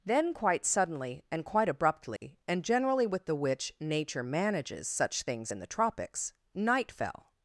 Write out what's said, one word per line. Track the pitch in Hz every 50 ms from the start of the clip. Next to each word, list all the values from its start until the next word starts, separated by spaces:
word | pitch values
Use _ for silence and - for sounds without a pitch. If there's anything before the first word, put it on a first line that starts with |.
| _
Then, | 185 233 285 320 349 -
quite | - 226 196 175 - -
suddenly | - - 208 185 165 165 139 131 123 123 - _ _
and | 165 160 156
quite | - - 214 220 175
abruptly, | 139 - 165 156 156 - - - 110 - - 135 - _ _
and | - 175 180 165
generally | - 233 254 262 269 269 262 240
with | 214 190 180 _
the | - 156
which | 143 143 135 131 - - - - _
Nature | 156 156 151 156 151 147 - 143 123
manages | 123 139 165 190 214 208 165 123 - 104 78 78
such | - - - 139 - - - -
things | - 123 113 113 -
in | 104 98
the | 90
tropics, | - - - 226 226 - - 90 - - - - - _ _ _ _ _
night | 185 208 233 247 262 220 -
fell. | - - 117 92 - - _ _ _ _